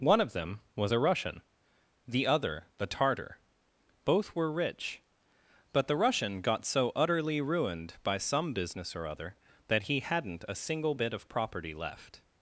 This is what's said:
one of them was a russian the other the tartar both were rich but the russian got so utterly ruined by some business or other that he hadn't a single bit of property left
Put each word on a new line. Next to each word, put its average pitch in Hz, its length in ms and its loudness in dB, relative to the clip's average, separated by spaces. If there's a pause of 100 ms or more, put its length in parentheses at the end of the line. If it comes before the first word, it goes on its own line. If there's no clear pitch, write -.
one 175 180 8
of 170 140 0
them 92 280 -4 (140)
was 104 180 2
a 117 60 4
russian 143 440 0 (680)
the 123 180 2
other 113 420 0 (100)
the 101 80 0
tartar - 500 0 (680)
both 190 280 2
were 165 160 0
rich - 520 -4 (720)
but 135 140 4
the 151 100 2
russian 127 420 2
got 113 240 2
so 127 320 2
utterly 156 460 2
ruined 110 600 -2
by - 140 0
some 143 380 -2
business 90 420 -4
or 82 100 -4
other 80 300 -8 (320)
that 107 160 2
he 139 160 -2
hadn't 123 480 -4
a 101 80 -6
single 156 380 -2
bit 117 220 -2
of - 140 -10
property 87 460 -4
left - 480 -10 (200)